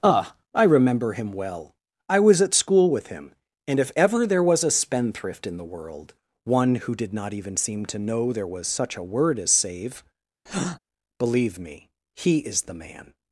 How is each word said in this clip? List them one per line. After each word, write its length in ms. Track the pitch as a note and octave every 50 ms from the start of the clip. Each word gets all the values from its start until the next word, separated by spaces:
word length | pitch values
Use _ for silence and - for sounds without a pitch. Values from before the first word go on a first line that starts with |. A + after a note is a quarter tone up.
| -
Ah, 300 | G3+ C#3 G2+ E2 - - _ _ _ -
I 80 | A3+ A3+
remember 500 | F#3 D3+ C3+ B2+ B2+ B2 A#2 A#2+ A2+ G2+
him 180 | A#2+ A2 G#2
well: 420 | G2 G2 F#2+ F#2+ F2 E2+ D#2 - _ _ _ _ _ _ _ -
I 100 | F#3+ G3+
was 220 | G#3 G#3+ G3 E3
at 140 | G3 F#3 F#3
school 340 | - - - F#3+ F#3+ F3+ F3+
with 180 | C#3+ G#2+ -
him, 260 | - G2 D2+ C#2+ C#2 _ _ _ _ _ _ _
and 120 | - C#3 C3+
if 120 | C3 - -
ever 300 | - F3 G3+ A3+ A#3 A#3+
there 160 | G#3 G3 F3+
was 200 | F3 F3 E3+ E3
a 80 | E3+ D3+
spendthrift 760 | - - - _ C3+ B2 A#2+ A2+ G2+ - - F#2+ - - -
in 120 | G2+ F2
the 140 | F2 E2+ E2
world, 420 | F2+ E2+ D#2+ D#2+ D#2 D2 D2+ - _ _ _ _ _ _ _
one 320 | A2+ B2 B2+ B2+ B2+ B2
who 180 | A2+ - - A#2
did 180 | G2+ A#2 G2
not 200 | G2+ G#2+ G2+ G#2
even 240 | G#2 G#2 F#2+ G2+ F#2+
seem 280 | F#2 - - G#2+ G#2 G#2
to 120 | - - G#2
know 320 | G#2 G#2+ A2+ A#2 A#2 B2
there 160 | A#2+ A2 G2
was 220 | F2 F2+ F2+ E2 -
such 280 | - - C3 - -
a 120 | - F2+ F#2
word 320 | G2+ B2 D#3 E3+ C#3+ A2
as 100 | F2 -
'save,' 540 | - - - F#2+ F2+ F2 G2 B2 B2 - _ _ _ _ _ _ _ _ _ - - F#3+ C#3+ F3+ E3 - _ _ _ _ _ _ _ _
believe 380 | A#2+ A#2 A#2 B2 A#2+ A2+ F2
me, 320 | F#2 F2 D#2+ D2 D#2 _ _ _ _ _ _ _
he 200 | - - F3+ E3
is 240 | D3+ - G#2+ F#2+ -
the 140 | - - F2
man." 400 | E2 D#2+ E2+ - D2+ - C#2+ _ _ _ _